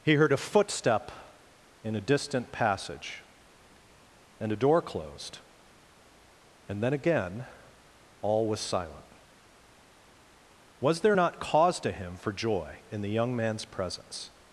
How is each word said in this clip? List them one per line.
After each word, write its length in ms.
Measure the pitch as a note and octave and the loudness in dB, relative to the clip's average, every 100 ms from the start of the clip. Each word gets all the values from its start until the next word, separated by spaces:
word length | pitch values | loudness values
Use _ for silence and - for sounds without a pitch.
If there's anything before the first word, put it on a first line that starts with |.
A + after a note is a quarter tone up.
He 120 | - | 4
heard 160 | D3 D#3 | 6 6
a 60 | C#3 | 4
footstep 720 | - G#3 G3+ - C3+ G#2+ - - - - - - - - | 4 4 4 0 2 2 -2 -16 -20 -20 -20 -20 -20 -10
in 120 | A2 | -6
a 60 | A2 | -4
distant 500 | G2 C#3 - C3 A#2+ | 0 0 2 -4 -4
passage, 720 | - A2+ G2 - C#2+ - - - - - - - - - - - - - - | 0 2 2 -4 -12 -12 -14 -18 -20 -20 -20 -20 -20 -20 -20 -20 -20 -20 -10
and 120 | A2 | -6
a 40 | |
door 260 | G#2 C3+ E3 | 2 4 4
closed, 580 | D#3+ F2+ D2+ C#2+ - - - - - - - - - - - - - - - | 2 -8 -10 -14 -16 -16 -20 -20 -20 -20 -20 -20 -20 -20 -20 -20 -20 -20 -10
and 140 | G2+ | -4
then 100 | A#2+ | -2
again 520 | C#3+ E3 D3 F2+ G#2 C3 - - - - - - - | 0 0 0 -2 -8 -12 -18 -20 -20 -20 -20 -20 -6
all 260 | G2+ G#2+ A2 | 0 2 2
was 120 | G#2+ | -2
silent. 460 | - G2 E2 C#2+ - - - - - - - - - - - - - - - - - - | -2 -4 -4 -12 -20 -20 -20 -20 -20 -20 -20 -20 -20 -20 -20 -20 -20 -20 -20 -20 -20 -2
Was 220 | C3 E3 | 0 4
there 140 | G#3+ | 4
not 280 | G3 E3+ - | 4 2 0
cause 400 | - D3+ F3+ - | 0 4 4 2
to 100 | A#2 | -4
him 240 | F2+ F2+ | -4 -10
for 160 | F2+ A2 | -6 -6
joy 480 | G2 A2+ G2 D2+ D#2 - | -2 0 0 -2 -14 -10
in 100 | G#2+ | -6
the 80 | G2+ | -2
young 260 | A2 A#2 | 0 0
man's 300 | B2 A2+ A2 | 0 -2 -4
presence? 640 | - - F2+ - - - - - - | -8 -6 -6 -6 -14 -16 -16 -20 -20